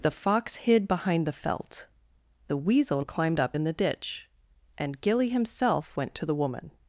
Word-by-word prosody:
The 155 - +3
Fox 210 +7 0
hid 230 -4 +4
behind 175 -3 +1
the - - +1
felt, 140 - -6 0.6
the 145 - -1
Weasel 185 - +2
climbed 160 +1 -1
up 130 +4 +1
in 150 - 0
the 160 +1 0
ditch - - -3 0.5
and 140 -1 -5
Gilly 240 +4 +2
himself 235 -6 0
went 140 -2 -4
to - - -4
the 155 -2 0
woman. 145 -4 -3
165 Hz, 175 wpm, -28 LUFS, 145-225 Hz, 0.6 s, hid